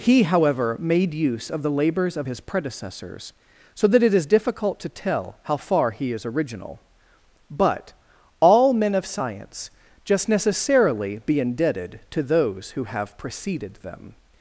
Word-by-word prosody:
He 245 0 +6
however 145 - +2
made 170 +1 +1
use 140 -7 -3
of 160 - -5
the 150 - -1
labors 165 +4 0
of 145 - -4
his 125 -3 -7
predecessors, 190 -1 -8 0.4
so 215 - -1
that 245 +3 +6
it 230 -4 +4
is 175 -7 +3
difficult 215 - +1
to - - -7
tell 190 -3 -5
how 150 - -2
far 120 - +1
he 120 +3 -5
is 110 - -8
original. 120 -4 -6 0.7
But - - 0 0.5
all 255 +5 +7
men 210 -2 +1
of 190 -1 -1
science 195 +2 -7 0.3
just 200 +1 +1
necessarily 200 - +2
be 150 -2 +1
indebted 120 - -2
to 155 - -2
those 125 - -1
who 130 - -5
have 105 -1 -7
preceded 125 - -8
them. - - -15
160 Hz, 155 wpm, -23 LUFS, 120-195 Hz, 0.7 s, all